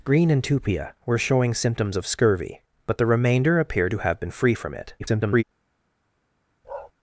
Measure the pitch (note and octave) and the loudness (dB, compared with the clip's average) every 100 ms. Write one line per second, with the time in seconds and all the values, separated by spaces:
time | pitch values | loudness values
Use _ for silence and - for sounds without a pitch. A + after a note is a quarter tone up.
0 | - D3 E3+ C#3+ - C#3+ - E2+ D2 _ | 2 2 4 2 2 -2 0 -4 -6 _
1 | - A#2+ - C3 B2 A#2 A#2+ A#2 G#2 F#2+ | -4 -2 2 2 2 0 -2 -2 -2 -4
2 | - - A#2 F#2 - - _ _ - A2 | -6 2 2 2 -4 -12 _ _ -6 -2
3 | A#2 A#2 B2 B2+ C#3+ E3+ D3+ G2+ F2+ G#2+ | 2 2 2 2 2 0 0 -2 -2 -2
4 | F2 E2+ E2+ - B2 A2+ D2+ C#2 - - | -4 -4 -8 0 0 0 -6 -12 -14 -14
5 | - A2 G#2+ A#2 A2+ _ _ _ _ _ | -4 -2 2 0 -2 _ _ _ _ _
6 | _ _ _ _ _ _ - C#5 - _ | _ _ _ _ _ _ -16 -16 -16 _